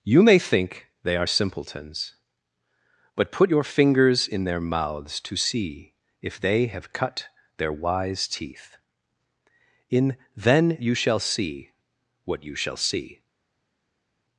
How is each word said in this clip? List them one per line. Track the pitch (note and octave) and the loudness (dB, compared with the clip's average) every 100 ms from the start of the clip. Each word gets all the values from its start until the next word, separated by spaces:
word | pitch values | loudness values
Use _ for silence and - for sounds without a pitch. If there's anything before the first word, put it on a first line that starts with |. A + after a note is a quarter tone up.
You | - C#3 | 6 6
may | A3+ F#3 | 8 6
think | - G2+ F#2 - - _ | 4 0 0 -8 -20 _
they | F2 | -4
are | F2 | -2
simpletons, | F2 - G2+ D#2+ C#2+ D2+ D2+ D#2+ - _ _ _ _ _ _ _ _ _ _ - | 0 0 -2 -4 -12 -14 -14 -12 -14 _ _ _ _ _ _ _ _ _ _ -4
but | G2+ | -4
put | - F#3+ | 2 4
your | D3+ | 4
fingers | C#3 - C#3+ C3 C3 B2 - | 0 4 4 6 4 2 -2
in | G2+ | -4
their | F#2 F2 | -2 -2
mouths | E2+ E2 D#2 D2+ C#2+ - | -2 -2 -4 -6 -10 -12
to | - F2+ | -8 -6
see | - B2 F#2 D2 - _ _ _ | -4 -4 -6 -10 -20 _ _ _
if | F2+ - | -12 -4
they | F#2 A2 B2 | 0 0 0
have | F2+ - | -6 -12
cut | - B2+ - - _ _ - | -6 -6 -6 -16 _ _ -6
their | D#2+ | -6
wise | D2+ E2+ F#2 F#2+ F#2+ - | -4 -4 -2 -4 -6 -8
teeth; | - C#2 - - _ _ _ _ _ _ _ _ _ _ _ _ | -8 -10 -14 -20 _ _ _ _ _ _ _ _ _ _ _ _
in | B2+ C3+ B2 _ | 0 2 -2 _
then | - G#2 C#3+ E3+ D#3+ | -2 2 4 4 0
you | A#2 | -2
shall | A#2+ - A2 | 0 0 0
see | - - F2 C#2+ - _ _ _ _ _ | -2 -4 -4 -6 -16 _ _ _ _ _
what | - D#2 | -8 -6
you | D2 | -6
shall | C#2 - B1 | -8 -8 -4
see. | - F#2 C2 - _ _ _ _ _ _ _ _ _ _ _ | -4 -4 -8 -20 _ _ _ _ _ _ _ _ _ _ _